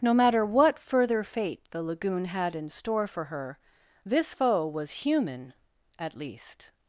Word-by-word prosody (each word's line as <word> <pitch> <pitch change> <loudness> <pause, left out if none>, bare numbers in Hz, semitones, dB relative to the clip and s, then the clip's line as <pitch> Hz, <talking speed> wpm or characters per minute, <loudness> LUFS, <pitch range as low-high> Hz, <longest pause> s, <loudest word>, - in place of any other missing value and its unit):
No 235 -1 +4
matter 240 -3 +6
what 275 +8 +5
further 245 -4 +2
fate 210 -4 -5
the 165 - -5
lagoon 180 +3 -3
had 175 -2 -3
in 155 -1 -7
store 220 +4 -2
for 170 -5 -7
her, 140 -2 -9 0.5
this 310 +10 +1
foe 225 -11 +2
was 150 -1 -6
human, 140 - -1 0.5
at 160 -2 -7
least. 140 -8 -13
190 Hz, 155 wpm, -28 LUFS, 155-240 Hz, 0.5 s, matter